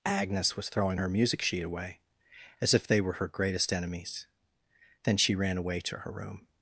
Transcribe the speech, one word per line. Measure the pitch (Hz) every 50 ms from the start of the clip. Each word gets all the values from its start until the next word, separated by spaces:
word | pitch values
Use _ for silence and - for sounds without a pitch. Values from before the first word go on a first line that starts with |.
| _
Agnes | 196 202 - 101 95 98 95 90 - -
was | - - -
throwing | - 117 101 95 92
her | 92 95 92
music | 92 104 120 117 - -
sheet | - - - 90 85
away | 82 85 87 90 92 - _ _ _ _ _ _ _ - - - - - _
as | 120 - -
if | 117 -
they | - 110 104
were | 95 92 90
her | - 98
greatest | 85 - - 95 95 92 90 - -
enemies; | 95 90 87 87 87 87 87 - - - - _ _ _ _ _ _ _ _ _ _ _ - - _ _ -
then | - 104
she | 98 - - 104
ran | 92 98 95 92
away | 92 87 90 90 87
to | - - - -
her | - -
room. | - - - - - - - _ _ _